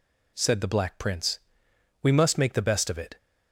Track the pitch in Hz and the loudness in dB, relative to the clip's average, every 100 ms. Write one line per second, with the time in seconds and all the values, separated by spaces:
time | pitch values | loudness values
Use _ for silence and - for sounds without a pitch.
0 | _ _ _ - - 110 95 107 92 _ | _ _ _ -4 -2 0 0 0 -2 _
1 | 104 87 - - _ _ _ _ _ _ | -6 -4 -6 -8 _ _ _ _ _ _
2 | 139 139 160 - 131 - 104 104 - 82 | 2 4 4 2 0 0 0 -2 -2 -6
3 | - - _ _ _ | -10 -16 _ _ _